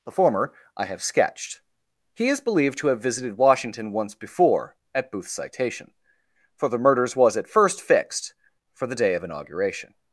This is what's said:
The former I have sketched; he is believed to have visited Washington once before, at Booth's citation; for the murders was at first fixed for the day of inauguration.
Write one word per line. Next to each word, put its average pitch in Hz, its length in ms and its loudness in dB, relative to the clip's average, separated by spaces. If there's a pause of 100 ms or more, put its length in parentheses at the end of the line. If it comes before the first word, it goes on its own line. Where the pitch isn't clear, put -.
The - 60 -12
former 139 440 0 (240)
I 101 80 -4
have 95 180 -10
sketched; - 580 -2 (540)
he 240 140 0
is 277 120 -2
believed 147 380 0
to 147 80 -2
have 127 140 0
visited 123 360 -4
Washington 117 540 2
once 104 240 -6
before, 104 600 0 (200)
at 135 160 -4
Booth's 95 200 -10
citation; - 600 -8 (680)
for 139 120 -2
the 120 80 -2
murders 123 380 2
was 117 220 4
at 98 100 -6
first 202 340 2
fixed - 520 0 (400)
for - 140 -8
the 123 80 -8
day 107 180 0
of 85 100 -4
inauguration. 82 720 -8 (180)